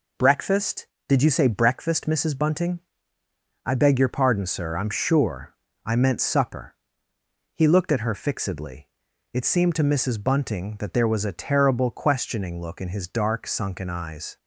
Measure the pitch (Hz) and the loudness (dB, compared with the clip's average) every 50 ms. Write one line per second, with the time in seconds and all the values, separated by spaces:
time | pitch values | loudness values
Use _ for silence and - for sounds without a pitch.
0 | _ _ _ _ 127 131 143 - - - 196 202 202 - - - - _ _ _ | _ _ _ _ 4 4 4 4 2 0 0 0 0 -4 -8 -10 -14 _ _ _
1 | _ - 139 127 131 156 - - 147 123 104 - 117 117 123 - - 165 160 - | _ 2 2 4 4 4 4 4 2 2 4 4 4 4 2 2 -4 -4 -4 -2
2 | - 156 156 151 - 160 143 135 151 151 151 - 170 175 180 170 _ _ _ _ | -2 -2 -2 0 -2 -4 -2 0 -2 -2 0 -2 -2 -2 -4 -6 _ _ _ _
3 | _ _ _ _ _ _ _ _ _ _ _ _ _ - 131 117 147 143 139 120 | _ _ _ _ _ _ _ _ _ _ _ _ _ -2 0 4 4 4 6 4
4 | 135 123 - - 131 127 117 98 95 - - - 87 80 82 87 101 107 - - | 2 0 2 2 2 2 4 2 -2 -4 -4 -4 -4 -4 -2 -2 -2 -4 -4 -4
5 | - - 160 156 123 90 69 64 67 - _ _ _ _ _ _ _ 113 113 123 | -2 2 2 2 2 2 -2 -8 -12 -18 _ _ _ _ _ _ _ -2 0 2
6 | 127 135 123 - - - - 151 123 - - 71 58 - _ _ _ _ _ _ | 2 2 2 0 -4 0 0 0 0 0 -6 -14 -14 -14 _ _ _ _ _ _
7 | _ _ _ _ _ _ _ _ _ _ _ - 160 151 165 185 180 - 156 117 | _ _ _ _ _ _ _ _ _ _ _ 2 4 4 4 4 4 2 -2 -2
8 | 110 120 104 - - 147 131 - - 104 87 76 76 69 65 67 - _ _ _ | 0 -4 -4 -2 -4 -4 -4 -4 -4 -6 -4 -6 -6 -10 -10 -14 -18 _ _ _
9 | _ _ _ _ _ _ - 127 - - - 180 175 175 160 - 147 143 147 135 | _ _ _ _ _ _ -6 -4 -2 0 0 2 2 2 2 2 2 2 2 0
10 | - 131 117 104 101 127 135 143 139 - 113 90 90 104 107 101 107 92 - 120 | 0 -2 -4 -2 0 0 0 0 0 -2 -4 -4 -4 -6 -6 -6 -8 -2 0 0
11 | 117 110 110 104 98 104 90 - - - 143 143 139 139 127 117 131 123 - - | 2 2 2 0 -2 -4 -6 -8 -6 -2 0 2 2 2 2 2 -2 -2 -4 -2
12 | - 151 143 127 - - - 107 95 90 85 85 85 82 82 - 95 87 92 101 | -2 0 0 0 -4 -6 -4 -4 -4 -4 -4 -6 -6 -6 -6 -6 -6 -6 -4 -6
13 | 90 - _ 113 104 110 113 110 - - - - 104 98 90 - 92 90 87 87 | -8 -4 _ -2 0 0 -2 -4 -6 -8 -6 -4 -4 -6 -4 -6 -6 -6 -4 -6
14 | 85 78 78 76 - - - _ _ | -6 -8 -10 -10 -12 -14 -16 _ _